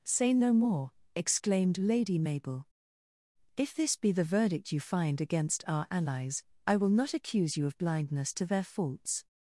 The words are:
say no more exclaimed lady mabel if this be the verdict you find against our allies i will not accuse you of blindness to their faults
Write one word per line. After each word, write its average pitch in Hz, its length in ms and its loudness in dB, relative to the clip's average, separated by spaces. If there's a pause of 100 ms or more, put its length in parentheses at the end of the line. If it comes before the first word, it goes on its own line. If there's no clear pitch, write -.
say 254 300 2
no 247 200 4
more 214 380 2 (240)
exclaimed 185 640 0
lady 196 420 0
mabel 139 480 -4 (880)
if 277 200 -4
this 320 200 0
be 202 160 2
the 175 120 2
verdict 180 500 0
you 151 80 0
find 151 400 0
against 156 460 -2
our 156 240 -2
allies 139 540 -4 (220)
i 202 100 4
will 196 140 2
not 247 240 2
accuse 185 420 -2
you 147 100 0
of 143 120 -6
blindness 151 560 -2
to 190 100 -4
their 190 180 0
faults - 600 -6 (220)